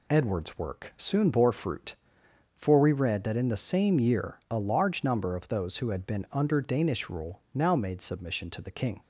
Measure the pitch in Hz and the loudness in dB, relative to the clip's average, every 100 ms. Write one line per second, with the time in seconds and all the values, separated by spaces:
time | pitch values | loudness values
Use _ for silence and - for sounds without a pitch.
0 | _ 151 120 90 78 - 80 - - - | _ 2 4 -2 -4 -6 -6 -6 -16 -8
1 | - 202 202 117 120 107 95 76 - - | -2 2 4 6 4 2 -6 -6 -10 -18
2 | _ _ _ _ _ _ - 147 147 139 | _ _ _ _ _ _ 4 6 6 4
3 | 131 104 107 113 127 110 - 185 202 165 | 0 0 -2 0 0 0 0 0 2 4
4 | 117 113 - - _ 110 101 123 196 170 | 4 2 -2 -10 _ -4 0 2 0 0
5 | 139 117 92 90 - 110 90 - 120 95 | 0 0 0 -4 -2 -2 -2 -4 -4 -4
6 | 92 104 92 139 147 151 - 131 165 120 | -4 -6 -4 -2 0 0 0 0 0 -2
7 | - 90 80 92 _ 131 170 170 95 90 | -4 -8 -8 -12 _ -2 2 2 0 -4
8 | - 90 85 - 87 - 95 - 127 - | -6 -6 -6 -8 -8 -10 -12 -4 -4 -4